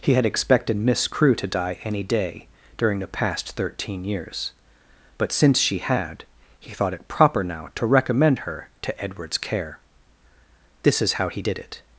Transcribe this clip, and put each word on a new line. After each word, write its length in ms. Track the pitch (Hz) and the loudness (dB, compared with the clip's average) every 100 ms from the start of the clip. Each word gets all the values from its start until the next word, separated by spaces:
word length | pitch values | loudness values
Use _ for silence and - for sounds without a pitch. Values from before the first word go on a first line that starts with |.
He 140 | - | 4
had 100 | 127 | 4
expected 520 | 113 - - 127 - 104 | 2 -2 4 2 4 0
Miss 300 | 117 120 - | 0 0 -2
Crewe 280 | - 151 | 2 4
to 120 | 120 95 | 4 0
die 300 | 95 90 90 | -2 -4 -6
any 180 | 110 104 | -4 -4
day 460 | 98 113 90 - - - - | 0 0 0 -6 -18 -20 -20
during 240 | - 113 101 | -2 0 0
the 80 | 95 | -6
past 440 | - 104 87 - | -2 -2 -2 -8
thirteen 520 | - 92 - - 95 | -6 -6 -6 -8 -6
years, 480 | 95 98 - - - _ _ _ _ _ _ - | -4 -4 -6 -10 -10 _ _ _ _ _ _ -4
but 140 | 92 | -4
since 280 | - 143 127 | 4 4 6
she 200 | - 95 | 2 -2
had 440 | - 110 82 80 - _ _ _ | -2 -2 -2 -12 -18 _ _ _
he 140 | - | -18
thought 220 | 104 98 | -2 -2
it 140 | 90 - | -2 -10
proper 360 | - 151 113 | 4 4 4
now 240 | 90 82 80 - | -2 -6 -10 -4
to 100 | 113 | 2
recommend 540 | 131 - 120 156 131 | 2 4 4 4 4
her 320 | - 78 - _ | -2 -10 -14 _
to 220 | - - | -8 -6
Edward's 340 | 98 - 80 - | -8 -8 -8 -6
care. 420 | - 107 78 - _ _ _ _ _ _ _ _ _ _ | -4 -4 -4 -10 _ _ _ _ _ _ _ _ _ _
This 180 | 147 - | 2 4
is 120 | 104 | -2
how 140 | - 92 | 0 -2
he 140 | - | -2
did 180 | 95 90 | -4 -4
it. 240 | - - _ | -8 -18 _